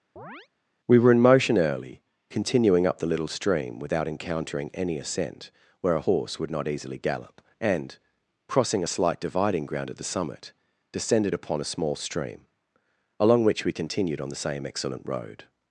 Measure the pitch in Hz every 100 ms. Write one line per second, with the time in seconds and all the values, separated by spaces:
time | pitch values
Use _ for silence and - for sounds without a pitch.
0 | _ - 180 285 453 _ _ _ - 120
1 | 123 120 123 131 - 110 80 67 65 -
2 | _ _ _ 113 104 127 110 90 90 -
3 | 82 80 78 - 104 85 64 58 73 82
4 | 80 76 - 80 76 73 73 90 90 78
5 | - - 71 - - _ _ _ 92 80
6 | 110 87 - - 78 78 71 73 67 65
7 | - 67 58 _ _ _ 110 87 67 -
8 | _ _ _ _ _ 135 117 104 82 -
9 | 87 78 80 92 104 87 73 73 67 -
10 | 76 95 80 57 - _ _ _ _ 98
11 | - 113 101 85 - 78 69 - 78 71
12 | - 85 65 50 _ _ _ _ _ _
13 | _ _ 107 120 107 - 92 - 78 -
14 | 90 71 69 73 - 71 69 - 69 64
15 | - 65 55 53 - _ _